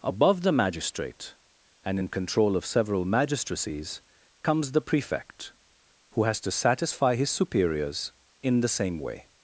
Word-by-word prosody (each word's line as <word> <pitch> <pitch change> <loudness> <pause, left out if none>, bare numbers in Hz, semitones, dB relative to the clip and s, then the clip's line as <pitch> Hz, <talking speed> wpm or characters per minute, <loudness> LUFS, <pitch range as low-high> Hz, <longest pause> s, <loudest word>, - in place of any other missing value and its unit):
Above 195 -2 +4
the 190 +1 +4
magistrate, 85 - -2 0.5
and 95 0 -1
in 95 -1 -2
control 95 +2 +1
of 90 - -1
several 105 -6 +1
magistracies, 115 - -1 0.4
comes 155 -3 +1
the 155 - +4
prefect, 150 -3 -3 0.6
who 110 - +2
has 110 -1 +1
to 100 - -4
satisfy 125 - +2
his 135 +3 +1
superiors 80 - 0 0.3
in 125 -2 +3
the 120 - +1
same 95 -5 0
way. - - -9
110 Hz, 140 wpm, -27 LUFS, 95-140 Hz, 0.6 s, Above